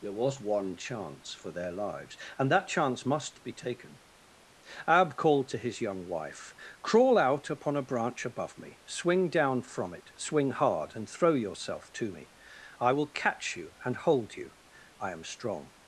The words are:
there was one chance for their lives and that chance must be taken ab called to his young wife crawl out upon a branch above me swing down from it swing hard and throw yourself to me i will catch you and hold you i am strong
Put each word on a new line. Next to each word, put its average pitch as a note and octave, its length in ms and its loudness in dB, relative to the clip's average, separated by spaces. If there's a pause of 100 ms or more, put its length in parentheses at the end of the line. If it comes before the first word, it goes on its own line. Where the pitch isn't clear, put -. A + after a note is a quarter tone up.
there G#2 100 -8
was B2+ 300 -2
one G2+ 360 0
chance E2 520 -10
for - 220 -12
their E2+ 200 -6
lives E2+ 460 -8 (220)
and C3+ 120 2
that F#3+ 160 4
chance C3+ 380 0
must C#3 380 -2
be - 100 -10
taken - 480 -10 (880)
ab E3 280 6
called C#3+ 340 4
to B2 100 -4
his A2+ 200 -4
young F#2+ 280 -4
wife D#2 480 -8 (260)
crawl A#3+ 380 6
out C#3+ 320 2
upon C#3+ 240 -2
a C#3+ 80 0
branch A#2+ 420 -2
above - 320 -6
me - 260 -18
swing F3+ 460 2
down C3+ 320 4
from F#2+ 320 -6
it - 220 -18
swing C#3+ 360 2
hard G2 440 2
and A2 120 -8
throw E3+ 260 4
yourself G2 600 -4
to A2 180 -4
me D#2 220 -12 (480)
i B2 140 4
will D3 160 0
catch - 480 -2
you D#2+ 260 -12
and B2 140 -2
hold B2+ 400 2
you - 180 -12 (460)
i G2 100 -4
am E2 140 -12
strong E2+ 480 -8 (160)